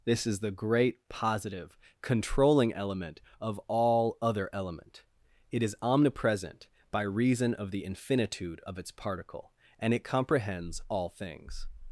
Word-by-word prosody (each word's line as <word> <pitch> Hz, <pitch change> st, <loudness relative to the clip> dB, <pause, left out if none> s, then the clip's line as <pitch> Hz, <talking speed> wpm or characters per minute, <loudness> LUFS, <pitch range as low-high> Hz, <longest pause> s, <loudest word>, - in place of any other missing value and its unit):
This 115 Hz, 0 st, +2 dB
is 105 Hz, -4 st, -1 dB
the 110 Hz, +1 st, -3 dB
great, 115 Hz, +5 st, +1 dB
positive, 105 Hz, -6 st, -3 dB, 0.3 s
controlling 130 Hz, +1 st, +5 dB
element 95 Hz, -6 st, -6 dB, 0.2 s
of 110 Hz, -3 st, -5 dB
all 115 Hz, 0 st, +4 dB
other 105 Hz, -5 st, +1 dB
element. 90 Hz, -5 st, -9 dB, 0.5 s
It 120 Hz, -, -1 dB
is 110 Hz, -2 st, 0 dB
omnipresent 120 Hz, -, +2 dB, 0.2 s
by 105 Hz, -, 0 dB
reason 120 Hz, +4 st, +2 dB
of 105 Hz, -2 st, -7 dB
the 100 Hz, 0 st, -5 dB
infinitude 95 Hz, -3 st, -2 dB
of 95 Hz, -1 st, -10 dB
its 90 Hz, -, -10 dB
particle, -, -, -8 dB, 0.3 s
and 115 Hz, +1 st, +2 dB
it 120 Hz, -, +1 dB
comprehends 100 Hz, -, -1 dB
all -, -, -2 dB
things. -, -, -13 dB
110 Hz, 135 wpm, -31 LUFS, 95-120 Hz, 0.5 s, controlling